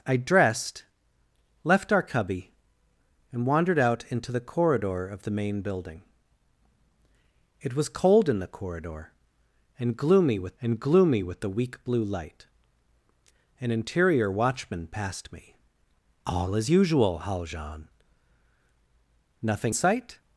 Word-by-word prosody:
I 130 -1 +1
dressed, 125 -3 +3 0.8
left - - +3
our - - +6
cubby 95 -1 -5 0.8
and 120 0 -4
wandered 160 +7 +3
out 120 -1 +3
into 120 -1 -6
the 125 - -2
corridor 105 - 0
of 100 0 -13
the 110 - -6
main 105 0 -3
building. 90 -4 -8 1.6
It 120 - -6
was 155 0 0
cold 205 +5 +5
in 100 - +1
the 90 - -7
corridor, 85 -4 -11 0.7
and 120 -1 -2
gloomy 150 - +4
with 95 -1 -10
and 115 -1 -1
gloomy 145 - +5
with 90 -1 -9
the 105 - -4
weak 125 +5 -5
blue 120 -2 -1
light. 100 -7 -8 1.1
An 120 -1 -4
interior 115 - +2
watchman 115 -5 -2
passed 100 0 -8
me. - - -20 0.7
"All 90 +3 -3
as 110 +7 -1
usual, 155 - +4
Haljan." 80 -4 -8 1.5
"Nothing 110 +1 -2
sight?" 210 - 0
110 Hz, 125 wpm, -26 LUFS, 95-130 Hz, 1.6 s, our